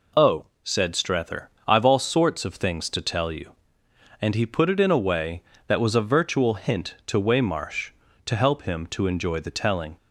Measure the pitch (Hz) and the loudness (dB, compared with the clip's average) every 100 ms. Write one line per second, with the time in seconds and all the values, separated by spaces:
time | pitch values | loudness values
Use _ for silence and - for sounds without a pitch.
0 | _ 151 143 80 - _ - - 90 - | _ 4 4 4 -8 _ -6 -2 -2 -2
1 | - 90 82 80 - _ - 110 123 135 | -2 -2 -2 -10 -12 _ 2 4 6 4
2 | - 165 165 156 95 - 98 82 - - | 2 2 2 0 -8 -4 -4 -4 -6 -6
3 | - 87 82 78 71 _ _ _ _ _ | -4 -4 -4 -6 -12 _ _ _ _ _
4 | _ - 107 104 117 - 165 196 196 156 | _ -4 -2 0 -2 0 0 2 2 2
5 | 95 85 80 85 _ - _ 98 113 117 | 2 0 -2 -8 _ -20 _ 0 2 2
6 | 107 147 170 147 120 107 - 104 85 - | 2 0 0 0 0 0 -2 -2 -4 -14
7 | - 107 101 127 113 78 71 - - _ | -4 0 2 2 0 -2 -6 -8 -10 _
8 | _ _ - 107 131 143 - 85 80 - | _ _ -6 0 2 0 -4 -6 -6 -2
9 | 95 90 90 82 107 - 110 92 80 90 | 0 0 -2 -4 -6 -2 -2 -2 -6 -14
10 | _ | _